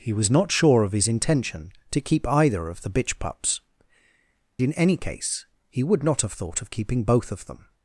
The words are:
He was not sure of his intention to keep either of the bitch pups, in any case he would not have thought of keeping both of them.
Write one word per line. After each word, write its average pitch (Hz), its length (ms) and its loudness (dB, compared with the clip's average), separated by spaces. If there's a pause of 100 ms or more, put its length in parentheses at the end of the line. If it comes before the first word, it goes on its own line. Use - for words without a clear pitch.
He 113 100 -4
was 104 180 0
not 170 200 2
sure 131 300 6
of 101 120 0
his 104 140 0
intention 113 640 -2 (200)
to 147 100 0
keep - 260 0
either 120 420 2
of 87 120 -10
the - 80 -8
bitch 120 300 -2
pups, - 420 -4 (1000)
in 131 100 0
any 170 240 2
case - 500 -8 (220)
he 123 160 -4
would 160 180 2
not 147 200 0
have 104 100 -4
thought - 300 -8
of - 80 -14
keeping 117 340 -2
both 117 260 4
of 98 140 -8
them. - 240 -16 (160)